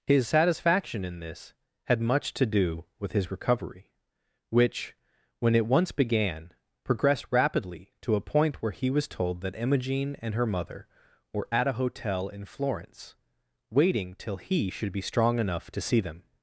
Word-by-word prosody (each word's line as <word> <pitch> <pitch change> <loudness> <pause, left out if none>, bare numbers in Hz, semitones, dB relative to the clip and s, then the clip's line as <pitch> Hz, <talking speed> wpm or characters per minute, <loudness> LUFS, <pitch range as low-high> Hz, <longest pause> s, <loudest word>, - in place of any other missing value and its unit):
His 140 -4 +4
satisfaction 165 - +3
in 90 -1 -8
this 80 -1 -11 0.3
had 120 -2 +2
much 125 +5 +1
to 135 - +3
do 90 -7 0
with 100 -2 -5
his 95 -4 0
recovery, 95 -1 -2 0.6
which, 120 +1 +2 0.4
when 115 0 +4
it 115 -1 +4
once 150 +9 +4
began, 105 - 0 0.3
progressed 140 -1 +2
rapidly 100 - 0
to 110 -3 +1
a 105 - 0
point 150 +6 +1
where 110 - -1
he 130 +6 -2
was 145 +2 +1
told 90 -1 -3
that 95 0 -5
Imogene 135 +3 0
and 115 -1 -5
her 120 +2 +1
mother 90 -5 -5 0.5
were - - -4
at 120 +4 +3
a 135 - +2
hotel 105 -6 -2
in 100 0 -11
Florence, 135 +2 -6 0.5
waiting 115 - +2
till 105 -2 -6
he 165 - -1
should 100 -2 -5
be 100 - -3
strong 120 +3 +2
enough 90 -7 -2
to - - -5
see 115 - +3
them. 85 -2 -10
115 Hz, 170 wpm, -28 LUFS, 95-135 Hz, 0.6 s, His